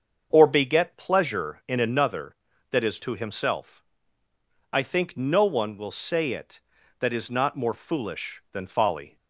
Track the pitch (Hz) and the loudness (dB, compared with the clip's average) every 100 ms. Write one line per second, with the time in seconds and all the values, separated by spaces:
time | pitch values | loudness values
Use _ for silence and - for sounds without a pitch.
0 | _ _ _ 156 151 147 131 156 180 _ | _ _ _ 8 8 6 4 2 2 _
1 | - 190 147 104 76 - - 127 113 131 | 0 2 2 -4 -6 -10 -4 -2 0 2
2 | 135 90 73 _ _ _ _ 127 113 - | 0 -2 -10 _ _ _ _ 0 0 -4
3 | - 101 110 - 135 85 - - _ _ | -8 -6 -8 -4 -4 -4 -8 -20 _ _
4 | _ _ _ _ _ _ _ 139 135 180 | _ _ _ _ _ _ _ -4 -2 -2
5 | 175 - 135 180 208 135 107 101 104 - | -4 -4 0 2 2 2 -2 -6 -10 -8
6 | - 165 156 92 - - _ _ _ _ | -4 -4 -2 -6 -10 -20 _ _ _ _
7 | 123 117 104 123 139 143 117 107 - 160 | -4 -4 -4 -2 -2 -2 -4 -4 -6 -4
8 | 104 78 - - _ 98 95 - 107 80 | -4 -8 -10 -14 _ -12 -6 0 0 -2
9 | 71 _ | -10 _